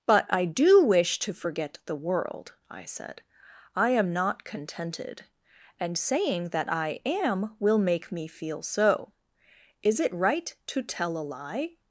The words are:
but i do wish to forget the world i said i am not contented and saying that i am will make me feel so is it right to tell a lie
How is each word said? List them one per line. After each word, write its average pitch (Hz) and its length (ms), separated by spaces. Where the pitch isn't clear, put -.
but 214 240
i 180 160
do 339 380
wish 180 360
to 196 140
forget 160 520
the 160 100
world 165 580
i 92 160
said - 360
i 220 160
am 208 200
not 180 320
contented - 840
and 175 180
saying 180 520
that 160 220
i 160 340
am 226 540
will 214 180
make 180 340
me 165 160
feel 156 340
so - 500
is 220 160
it 320 140
right 190 420
to - 140
tell 170 360
a - 20
lie 151 560